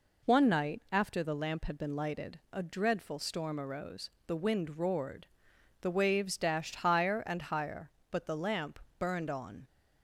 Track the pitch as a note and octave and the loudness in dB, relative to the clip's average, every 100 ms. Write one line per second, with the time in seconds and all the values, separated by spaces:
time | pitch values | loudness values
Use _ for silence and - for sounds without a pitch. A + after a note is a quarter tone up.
0 | _ _ - B3+ C4+ D#3+ D3 - _ F#3+ | _ _ 4 8 8 6 2 -6 _ 0
1 | G#3 F3+ D#3 D3 D#3 D#3+ - D3+ D3+ C#3+ | 0 -2 -2 -2 -2 -2 -4 -4 -4 -2
2 | D3+ D3 - E3+ _ F#3+ E3+ F3+ A3 G#3+ | -2 -4 -8 -12 _ -8 -6 0 0 0
3 | - D3 - F3 D#3 D3+ C3+ C3+ - F#2+ | -4 -6 -4 -4 -4 -4 -6 -8 -10 -12
4 | - _ - E3 G3+ G#3+ D#3 D3+ F3 F3 | -14 _ -6 -2 2 0 -2 0 0 0
5 | C3+ - - _ _ _ _ _ F#3 F3 | -2 -8 -18 _ _ _ _ _ -2 2
6 | G3 G3 G3 - E3 D#3 D#3+ - F3+ E3+ | 4 4 0 0 2 0 -2 0 4 6
7 | F3+ G#3+ - F3 - D#3 D3 - D#3 _ | 4 0 -2 -4 -2 -2 -2 -6 -12 _
8 | _ F3 - D#3 F#3 G#3 D3+ - - _ | _ -6 -2 -2 -2 -2 -4 -10 -20 _
9 | F3+ F3+ D#3 C3+ A#2+ G2 C3 _ _ _ | -2 -2 -2 -4 -6 -14 -18 _ _ _